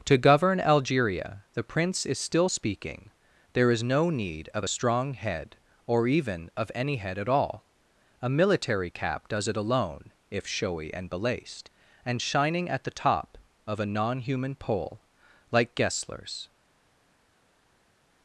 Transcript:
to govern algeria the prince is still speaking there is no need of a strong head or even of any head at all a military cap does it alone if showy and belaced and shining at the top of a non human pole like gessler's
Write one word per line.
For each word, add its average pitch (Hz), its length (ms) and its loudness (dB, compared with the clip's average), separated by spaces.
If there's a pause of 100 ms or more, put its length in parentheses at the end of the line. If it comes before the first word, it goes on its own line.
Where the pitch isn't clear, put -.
to 139 120 6
govern 147 420 6
algeria 127 840 2 (100)
the 120 100 -4
prince 175 440 -2
is 135 100 -2
still 175 320 2
speaking - 640 -6 (420)
there 123 160 4
is 117 140 2
no 143 260 2
need 98 440 -4
of 104 120 -4
a 95 60 -4
strong 127 480 0
head 85 420 -6 (300)
or 117 220 2
even 107 480 0
of 113 180 -4
any 135 220 -2
head 95 200 -6
at 101 120 -4
all 127 360 0 (560)
a 123 80 -2
military 135 600 2
cap - 380 -4
does 104 180 -2
it 107 100 -2
alone 104 560 -2 (180)
if 101 160 -6
showy 85 460 -4
and 90 160 -8
belaced - 640 -6 (340)
and 120 160 -2
shining 165 480 0
at 131 160 -4
the 139 60 -4
top - 480 0 (280)
of 107 120 -4
a 104 80 0
non 110 320 -2
human 131 380 -4
pole - 440 -4 (520)
like 120 240 4
gessler's - 720 -4 (1800)